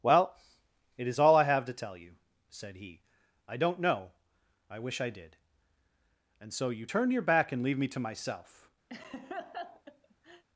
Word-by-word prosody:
"Well, - - +6 0.6
it 125 - -6
is 125 +3 -4
all 155 +2 +9
I 155 - +8
have 140 -3 +2
to 125 - -8
tell 115 -6 -10
you," 85 0 -20 0.3
said 100 -3 -14
he. 90 -4 -17 0.4
"I - - -10
don't 175 +2 0
know, 100 - -1 0.5
I 105 - -13
wish 125 +2 -6
I 125 -2 -3
did." 80 -7 -19 1.0
"And 110 +1 -18
so 130 +4 -3
you 115 -1 -8
turn 240 - 0
your 245 -2 0
back 165 -3 +4
and 125 -3 -4
leave 135 +1 -1
me 135 -1 0
to - - -9
myself! 110 -4 -9
125 Hz, 165 wpm, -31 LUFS, 105-150 Hz, 1.0 s, all